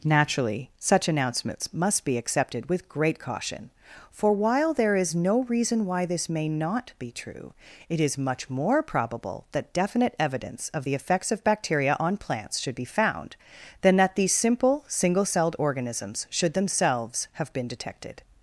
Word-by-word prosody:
Naturally 145 -6 +2
such 195 -2 +4
announcements 135 -7 -1
must 195 +5 +1
be 135 -4 0
accepted 120 +1 -2
with 180 0 -2
great 155 +2 0
caution, - - -7 0.4
for 210 0 +2
while 245 +10 +2
there 220 -7 +3
is 185 -4 +1
no 190 +9 +2
reason 235 -2 +1
why 180 -1 -1
this 175 -1 -2
may 155 -2 -2
not 160 +11 -3
be 125 -2 -10
true, - - -12 0.3
it 165 0 -3
is 145 -3 +1
much 130 -1 -4
more 190 - +2
probable 115 - -4
that 145 -2 -5
definite 245 +7 +1
evidence 130 -9 -3
of 155 -3 -5
the 140 0 -1
effects 185 - 0
of 215 - -4
bacteria 160 -10 +2
on 170 +6 0
plants 110 - -4
should 135 -4 -5
be 125 - -6
found 215 - -1 0.5
than 190 0 +7
that 190 0 +5
these 195 -3 +3
simple, 255 +5 +3
single 185 -3 +2
celled 170 -4 +1
organisms 120 -7 -3
should 175 -4 +1
themselves 130 - +1
have 160 -5 -7
been 130 -3 -4
detected. 120 -2 -11
165 Hz, 165 wpm, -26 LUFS, 135-200 Hz, 0.5 s, than